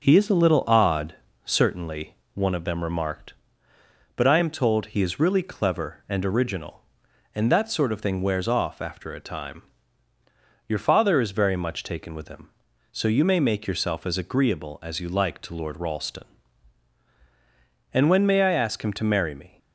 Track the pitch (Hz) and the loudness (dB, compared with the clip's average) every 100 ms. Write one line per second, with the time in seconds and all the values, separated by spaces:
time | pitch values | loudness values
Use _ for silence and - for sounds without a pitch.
0 | 139 165 202 185 170 156 - 113 95 78 | 6 6 6 4 4 4 4 4 4 2
1 | 78 - _ _ - - 117 90 82 78 | -4 -12 _ _ -6 0 0 0 -8 -8
2 | 76 _ _ - 95 90 85 85 82 85 | -10 _ _ -2 0 0 -2 -4 -2 -2
3 | 78 76 - - _ _ _ _ _ _ | -4 -8 -14 -20 _ _ _ _ _ _
4 | _ - 123 160 165 - 120 110 101 104 | _ 0 2 4 0 0 2 2 0 -2
5 | 92 - 170 196 185 - 98 87 76 - | -2 2 2 2 -4 -2 -2 0 -6 -10
6 | - 98 95 107 120 95 78 - _ _ | -6 -2 0 0 -2 -4 -10 -18 _ _
7 | _ _ _ - 113 175 214 - 131 107 | _ _ _ -2 2 2 0 -2 -2 0
8 | 104 95 95 92 92 120 85 - 82 - | -2 0 0 0 0 -2 -2 -6 -12 -10
9 | 80 76 - 82 71 73 _ _ _ _ | -12 -12 -10 -10 -10 -14 _ _ _ _
10 | _ _ _ _ _ _ _ 107 - 175 | _ _ _ _ _ _ _ -2 2 2
11 | 214 160 110 98 101 92 85 - - 82 | 4 2 0 0 0 0 -4 -6 -8 -8
12 | - 80 73 73 82 _ _ _ _ - | -8 -12 -12 -16 -18 _ _ _ _ -2
13 | 110 117 180 185 131 104 - 90 92 82 | 0 2 2 2 2 0 -2 -4 -4 -4
14 | 92 87 87 131 131 82 76 76 82 82 | -4 -6 -2 0 0 0 -6 -10 -10 -8
15 | 87 95 92 - - 85 78 76 85 78 | -4 -2 -2 -4 -12 -8 -6 -6 -6 -4
16 | - - - _ _ _ _ _ _ _ | -8 -12 -18 _ _ _ _ _ _ _
17 | _ _ _ _ _ _ _ _ _ 131 | _ _ _ _ _ _ _ _ _ 0
18 | 147 185 202 196 190 160 113 - 107 - | 4 4 4 2 2 2 -2 -2 -6 -2
19 | 110 104 82 71 - _ _ | 0 2 0 -6 -16 _ _